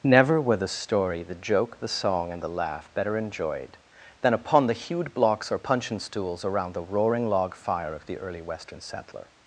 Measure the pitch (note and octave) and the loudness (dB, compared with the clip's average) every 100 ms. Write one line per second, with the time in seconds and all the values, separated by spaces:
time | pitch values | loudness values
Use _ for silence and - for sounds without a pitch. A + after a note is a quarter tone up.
0 | C#3 B2+ C3 D#3+ B2+ G2+ F#2+ - - G#2+ | 8 8 8 4 4 2 0 -4 0 2
1 | F#2 E2+ F2 F2 F2+ G2 A#2 - A2+ - | 2 -2 -6 -10 0 2 2 -6 -8 -2
2 | G#2+ F#2 F2 F2 E2 F2 E2 D2+ - - | 0 0 -2 -6 -6 -4 -4 -6 -6 -4
3 | G2+ G#2+ G#2+ G2+ D#2+ C#2+ C2 - _ - | -2 -2 -4 -4 -4 -4 -10 -18 _ -20
4 | - - B2+ A2+ - D3+ B2 A2+ - E3+ | -20 -2 2 2 4 4 6 0 -4 -4
5 | D#3 - A2+ G#2+ - G2 - B2+ - G#2 | -4 4 4 4 -2 -6 0 -2 0 -6
6 | - G#2+ F#2 F2 G2 G2 F2+ F2+ F2 G2+ | -6 -4 -4 -4 -2 -2 -4 -8 -4 0
7 | A2 A#2 A#2 G2 F#2 - - F2 D#2 D#2 | 2 2 2 0 0 -4 -4 -2 -4 -8
8 | - F#2 F#2+ E2+ E2 D#2+ - D2 - - | -8 -8 -8 -10 -8 -10 -10 -16 -12 -14
9 | - G1+ G1+ _ | -12 -18 -18 _